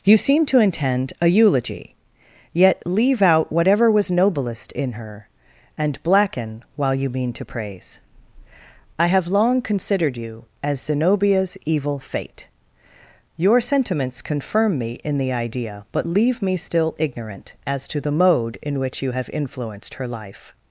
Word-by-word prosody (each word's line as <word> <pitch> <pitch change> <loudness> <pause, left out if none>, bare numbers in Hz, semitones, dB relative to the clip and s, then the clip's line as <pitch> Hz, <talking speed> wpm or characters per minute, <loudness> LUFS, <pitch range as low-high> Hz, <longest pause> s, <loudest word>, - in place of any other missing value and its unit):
You 210 +2 +8
seem 290 +7 +4
to 260 - +5
intend 135 - 0
a 170 - +3
eulogy, 180 - +2 0.6
yet 185 +2 +4
leave 225 +7 +1
out 160 -4 +4
whatever 195 +8 +4
was 210 -2 +3
noblest 165 - 0
in 135 -4 -4
her, 110 -2 -12 0.5
and 150 -2 -3
blacken 130 - +1
while 135 -2 0
you 135 0 -2
mean 125 -1 -4
to - - -2
praise. 105 -6 -7 1.0
I 170 +1 +3
have 185 -1 +2
long 225 +7 +2
considered 195 - +1
you 115 -1 -10 0.2
as 145 -2 +1
Zenobia's 190 +5 +2
evil 145 -2 -2
fate. - - -8 0.9
Your 195 +9 +4
sentiments 185 - +1
confirm 180 +4 -1
me 120 0 -6
in 145 -1 -2
the 130 -1 -2
idea, 115 -3 -5
but - - -2
leave 220 +7 0
me 185 -1 0
still 165 -2 0
ignorant 120 -10 -6
as 140 0 +1
to 150 - -3
the 145 0 -3
mode 150 -8 +2
in 145 -2 -4
which 130 -1 -3
you 130 -2 -3
have 130 -1 -5
influenced 120 -7 -5
her 130 - -6
life. 110 -5 -11
150 Hz, 155 wpm, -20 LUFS, 125-195 Hz, 1.0 s, You